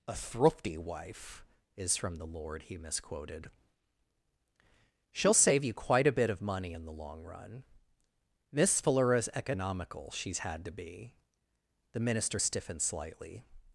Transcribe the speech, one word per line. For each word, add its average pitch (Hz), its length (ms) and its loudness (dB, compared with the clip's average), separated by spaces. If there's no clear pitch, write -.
A 110 80 -6
thrifty 117 600 2
wife 85 680 -10
is 92 220 0
from 87 180 -4
the 80 100 -8
Lord," 78 380 -8
he 92 140 -10
misquoted." 78 720 -8
She'll - 220 4
save 143 300 8
you 120 100 -2
quite 131 340 4
a 143 40 8
bit 117 180 4
of 98 120 -2
money 95 320 -2
in 82 140 -10
the 80 60 -10
long 78 320 -12
run. 92 400 -14
Miss 151 280 4
Philura's 123 540 4
economical; 92 760 -4
she's - 280 -6
had 82 260 -6
to 87 80 -8
be." 90 440 -12
The 113 80 -2
minister 113 400 2
stiffened 90 440 -2
slightly. 82 600 -6